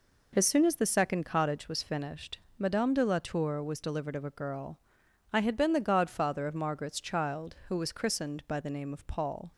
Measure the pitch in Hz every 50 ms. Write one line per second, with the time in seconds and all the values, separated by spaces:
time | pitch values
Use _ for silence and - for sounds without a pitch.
0 | _ _ _ _ _ _ - 202 196 - - 285 320 339 311 - 220 - - 208
1 | 190 - 190 180 160 - - 165 156 151 147 147 - - 160 - - - 156 147
2 | 143 143 156 156 - - - - _ - _ - 196 190 185 208 240 262 269 269
3 | 254 220 185 170 - - - 170 160 151 147 147 147 151 156 - - 156 151 156
4 | 143 147 143 143 139 143 _ - 147 139 135 135 139 139 - _ _ _ _ _
5 | _ _ _ _ _ _ - 220 208 233 226 226 294 320 330 302 202 - 196 185
6 | 180 165 - - 156 147 143 147 143 147 151 160 156 151 151 147 147 151 - -
7 | - - - 170 156 143 139 156 160 165 - - - - 185 175 165 156 - -
8 | - 220 - - 156 143 147 151 - - 151 147 147 147 143 143 143 139 143 143
9 | - - - - 156 143 - - - 175 _